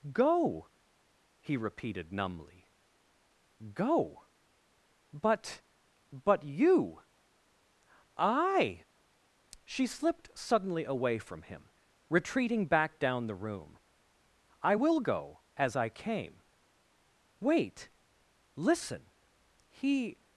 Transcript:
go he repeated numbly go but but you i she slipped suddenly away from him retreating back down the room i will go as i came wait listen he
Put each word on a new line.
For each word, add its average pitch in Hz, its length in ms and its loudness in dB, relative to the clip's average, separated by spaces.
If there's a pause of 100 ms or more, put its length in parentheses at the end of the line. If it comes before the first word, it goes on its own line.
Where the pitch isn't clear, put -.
(100)
go 262 580 2 (720)
he 151 140 -2
repeated 101 560 -6
numbly 90 600 -8 (1000)
go 202 540 0 (880)
but 214 480 -2 (500)
but 175 300 2
you 147 640 2 (1120)
i 226 680 2 (800)
she - 200 -2
slipped - 500 -4
suddenly 185 480 0
away 123 360 0
from 80 240 -12
him - 260 -16 (400)
retreating 220 560 0
back 156 340 2
down 127 280 0
the 104 100 -6
room 95 400 -8 (840)
i 190 120 4
will 294 280 4
go 80 400 -2 (160)
as 131 180 0
i 117 140 0
came 120 520 -8 (1000)
wait 226 480 0 (680)
listen 180 560 -2 (560)
he 269 520 -4 (180)